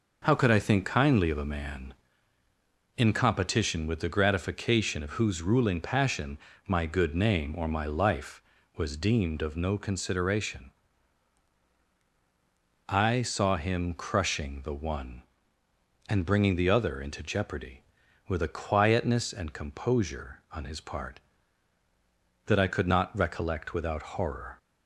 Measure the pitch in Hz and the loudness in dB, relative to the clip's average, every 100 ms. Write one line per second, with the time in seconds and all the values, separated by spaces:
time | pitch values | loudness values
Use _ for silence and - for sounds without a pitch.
0 | _ _ - 143 127 107 - 101 - 123 | _ _ 2 4 6 6 6 2 4 2
1 | 147 120 85 71 71 73 71 69 65 - | 4 4 4 0 -4 -6 -6 -8 -12 -16
2 | _ _ _ _ _ _ _ _ _ - | _ _ _ _ _ _ _ _ _ 2
3 | 113 104 123 98 92 117 98 82 78 80 | 2 4 2 2 0 0 0 -2 -4 -2
4 | 87 101 98 95 - 85 - 117 101 - | -2 2 4 2 -2 -6 0 2 0 -6
5 | 73 - 113 82 85 123 113 87 - 127 | -8 -2 0 0 0 2 2 -2 -2 0
6 | 135 - 71 71 - - - 87 82 87 | 0 -2 -8 -10 -16 -18 -2 0 2 0
7 | 82 82 110 90 73 85 80 78 76 76 | 0 2 2 0 -2 -6 -4 -2 -4 0
8 | 104 82 - - _ _ _ - 78 76 | 0 0 -8 -18 _ _ _ -8 -8 -2
9 | 101 117 87 78 78 80 90 101 - 95 | 0 2 0 -2 -4 -2 -2 -2 -4 -6
10 | - 92 90 107 - - - _ _ _ | -4 -2 0 0 -4 -10 -18 _ _ _
11 | _ _ _ _ _ _ _ _ _ _ | _ _ _ _ _ _ _ _ _ _
12 | _ _ _ _ _ _ _ _ - 98 | _ _ _ _ _ _ _ _ 2 4
13 | 110 123 117 - 98 92 80 90 90 80 | 6 4 -2 0 0 2 0 -2 -2 -6
14 | - 104 90 - 71 69 76 71 80 73 | -2 0 0 -4 -6 -8 -8 -6 -4 -6
15 | 62 60 _ _ _ _ _ _ _ _ | -8 -16 _ _ _ _ _ _ _ _
16 | - 104 85 101 101 90 90 113 95 67 | -4 -2 2 2 4 4 4 2 2 -6
17 | 71 - 78 98 104 - - - _ _ | -10 -10 -6 -4 -4 -8 -10 -18 _ _
18 | _ _ - 90 82 - - 104 107 113 | _ _ -6 -4 -2 -6 0 4 6 4
19 | - 120 - - 82 - 73 - - 123 | 2 0 -2 -8 -10 -8 -10 -6 -2 0
20 | 87 71 67 - _ 80 71 76 - 76 | -2 -6 -14 -18 _ -10 -10 -12 -10 -10
21 | 64 69 _ _ _ _ _ _ _ _ | -10 -14 _ _ _ _ _ _ _ _
22 | _ _ _ _ - 101 95 - 90 90 | _ _ _ _ 2 4 4 2 2 2
23 | 92 104 85 - 85 80 - 85 80 78 | 2 0 -2 0 -4 -4 -4 -6 -4 -6
24 | - - 82 67 - - _ _ | -8 -4 -4 -6 -14 -18 _ _